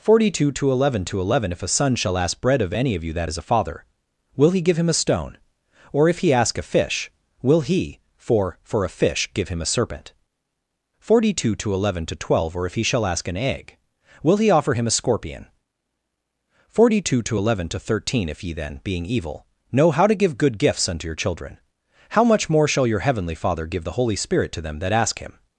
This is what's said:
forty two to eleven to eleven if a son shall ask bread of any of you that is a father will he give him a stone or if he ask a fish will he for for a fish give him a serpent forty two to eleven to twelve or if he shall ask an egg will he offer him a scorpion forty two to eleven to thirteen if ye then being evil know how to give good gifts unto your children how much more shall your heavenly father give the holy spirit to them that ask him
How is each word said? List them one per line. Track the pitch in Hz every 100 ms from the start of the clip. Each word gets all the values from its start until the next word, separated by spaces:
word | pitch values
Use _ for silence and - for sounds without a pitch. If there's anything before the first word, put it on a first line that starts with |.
forty | - 226 214
two | - 147
to | 135 139
eleven | 127 143 113
to | 90 101
eleven | 95 127 98
if | 87
a | 98
son | - 143
shall | 120 104 92
ask | 87 -
bread | 123 135
of | 92
any | 101 139
of | 92
you | 82
that | 80 80
is | 82
a |
father | - 113 87 - _ _ _ _ _ -
will | 151
he | 190
give | 170 165
him | 170
a |
stone | 151 - 107 67 - _ _ _ _ -
or | 139 160
if | 170
he | 180
ask | 123 113 -
a |
fish | - 165 85 - - _ _ _
will | 120 160
he | 139 180 76 - _
for | _ - 113 92 -
for | _ 113
a | 92
fish | - 120 - -
give | - 90
him | 85
a | 82
serpent | - 110 76 - _ _ _ _ _ _ _ _ _
forty | - 226 220 170
two | 120 101
to | 107
eleven | 95 104 90
to | 82
twelve | 85 - 127 82
or | 87
if | 90
he | -
shall | 107 131
ask | 101 85 -
an |
egg | 87 131 76 - _ _ _ _ -
will | 143 202
he | 220
offer | 160 151
him | 120 117
a | -
scorpion | - 104 85 64 - _ _ _ _ _ _ _ _ _ _ _ _
forty | - 233 214
two | - 127
to | 104
eleven | 107 104 107 85
to | 95
thirteen | - 107 - 131 82
if | 76
ye | 90
then | 80 73 69
being | - 90 87
evil | 120 82 - _ _ _
know | 120 165
how | 143 208
to |
give | 208 196 123
good | 143 104
gifts | 143 - -
unto | 85 80
your | 80
children | 101 85 69 - _ _ _ _ _
how | 208
much | 240 214 -
more | 156 151
shall | - 123
your | 107
heavenly | 135 117 85
father | 82 98 82
give | 80 92
the | 85
holy | 101 123 98
spirit | - 170 90
to | -
them | 80 76
that | 92
ask | 110 107 -
him | - _ _